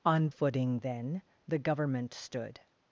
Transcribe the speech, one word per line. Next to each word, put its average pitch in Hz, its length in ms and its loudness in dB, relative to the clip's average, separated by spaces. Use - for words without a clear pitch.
On 160 260 4
footing 127 520 0
then 127 420 -4
the 160 140 0
government 135 520 0
stood. - 460 -8